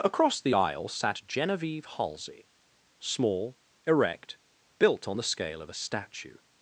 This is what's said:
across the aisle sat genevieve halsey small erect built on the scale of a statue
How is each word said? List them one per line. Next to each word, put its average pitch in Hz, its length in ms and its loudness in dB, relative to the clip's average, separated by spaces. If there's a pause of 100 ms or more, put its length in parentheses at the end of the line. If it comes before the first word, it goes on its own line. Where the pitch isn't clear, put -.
across 285 380 2
the 123 140 2
aisle 87 340 2
sat - 400 -2
genevieve 160 560 -2
halsey - 640 -8 (540)
small 110 580 -2 (280)
erect 120 520 2 (400)
built 160 280 4
on 107 120 -2
the 117 80 -2
scale 80 360 -4
of 78 100 -12
a 80 40 -14
statue - 640 -8 (260)